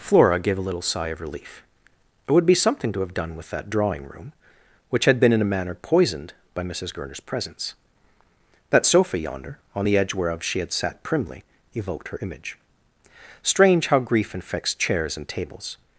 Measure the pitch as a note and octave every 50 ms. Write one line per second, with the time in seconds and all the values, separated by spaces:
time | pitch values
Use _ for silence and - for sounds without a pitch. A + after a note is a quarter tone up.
0 | - - G3+ F3+ C3 F#2+ F2 F2+ F2 G2+ F#2+ F#2+ F#2 F#2+ F2+ F2 - - - F2+
1 | E2 E2 D#2+ C2+ E2 D2+ D2 - - - - - _ _ _ _ _ _ _ _
2 | _ _ _ _ _ - C#3 E3+ E3 E3+ F#3 - - A3 C#4 - - F2+ - G2
3 | F#2+ F2+ F#2 F#2 E2 E2 D#2+ D#2+ D#2 - - D#2+ - G#2 G#2+ G#2+ G#2 G2+ E2+ C#2+
4 | C#2 C#2 - - F#2 C#3+ _ _ _ _ _ _ _ _ _ _ _ _ - B2
5 | - C#3 C3+ A#2+ B2+ A#2 A#2 A2 G#2+ G2+ G2 F#2+ F2+ F2+ F2 - - - D#3 F3+
6 | F3+ A#2+ E2+ C#2+ C#2+ - - _ _ _ _ F2 F2 F2+ E2+ - F#2 F2+ - E2+
7 | D2+ C2+ C#2 - _ - C3 B2 - E2+ D#2+ - - - - _ _ _ _ _
8 | _ _ _ _ _ _ _ _ _ _ _ _ _ _ C#3 B2 - - - F3+
9 | F#3+ - - E2+ D#2 C#2 C2 C2+ - - C#3+ _ _ _ _ G2+ G2 G2+ G2+ G2
10 | G2 F#2+ - F#2+ F2+ E2+ E2+ E2+ - - - G2 E2+ E2 - - - F2 E2 _
11 | _ - D#3+ D3+ G#2+ D2 B1+ C#2 - _ _ _ _ _ _ A#2 G2 F#2 D#2+ -
12 | - - - - - F#2+ D#2 - - - - _ _ _ _ _ _ _ _ _
13 | _ _ _ - - - - _ - - - - G3 F#3+ F3+ E3+ - - D3+ C3+
14 | B2 G#2+ A#2+ A2 G2+ - - F#2 - - - F2 - - - _ - - G#2 F2
15 | D#2+ D2+ - D#2 D2 - - - F2 - - - - - - _ _ _ _